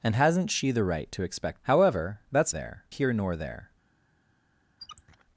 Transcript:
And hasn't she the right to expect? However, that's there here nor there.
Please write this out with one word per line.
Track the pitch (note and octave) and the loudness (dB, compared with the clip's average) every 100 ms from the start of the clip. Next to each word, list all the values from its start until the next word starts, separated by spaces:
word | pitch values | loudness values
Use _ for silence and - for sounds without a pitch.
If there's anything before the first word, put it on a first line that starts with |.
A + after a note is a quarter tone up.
And | A#2 | 2
hasn't | A2 D3+ F3 F3+ | 4 4 4 0
she | - C3+ | 0 0
the | A#2 | 2
right | F#2+ D#2+ - | 2 0 -4
to | - | -6
expect? | F2+ - - - | -6 -4 -8 -6
However, | - C#3+ F#3+ G2+ E2 G#2 _ | 2 4 4 2 -4 -8 _
that's | C#3 D#3+ | 0 0
there | - A#1+ - _ | -4 -10 -14 _
here | - C3+ | -4 0
nor | A2+ F#2+ E2 | 0 -2 -4
there. | C#2 A#1 - _ _ _ _ _ _ _ _ _ _ _ - - _ - _ | -6 -10 -16 _ _ _ _ _ _ _ _ _ _ _ -20 -20 _ -20 _